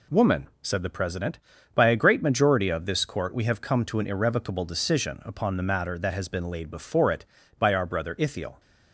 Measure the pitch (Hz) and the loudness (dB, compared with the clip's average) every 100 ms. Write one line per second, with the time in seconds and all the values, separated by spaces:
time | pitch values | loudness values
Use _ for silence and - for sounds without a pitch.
0 | _ 165 233 80 67 _ - 101 87 - | _ 4 6 4 -2 _ -4 -4 -4 -4
1 | 90 90 101 - _ - _ - 117 117 | -4 -2 -6 -6 _ -20 _ 4 4 6
2 | 165 247 156 123 143 127 98 82 90 92 | 4 4 0 4 4 4 2 -2 -2 -2
3 | - 104 92 123 113 110 - 123 113 110 | -2 -4 -4 -2 -2 -4 -2 -2 0 -2
4 | 101 95 113 117 117 92 85 85 - 156 | -2 0 0 0 -4 -4 -4 -4 0 0
5 | 82 - - - 104 92 92 95 90 87 | -2 -8 -14 -6 -4 -2 -2 -2 -4 -4
6 | 95 90 90 92 87 85 80 82 - 160 | -4 -4 -6 -6 -6 -8 -8 -12 -2 2
7 | 131 80 - _ _ _ 107 95 90 87 | 2 0 -8 _ _ _ 2 2 0 -4
8 | 78 - 151 - 69 - _ _ _ | -4 -4 -4 -4 -10 -12 _ _ _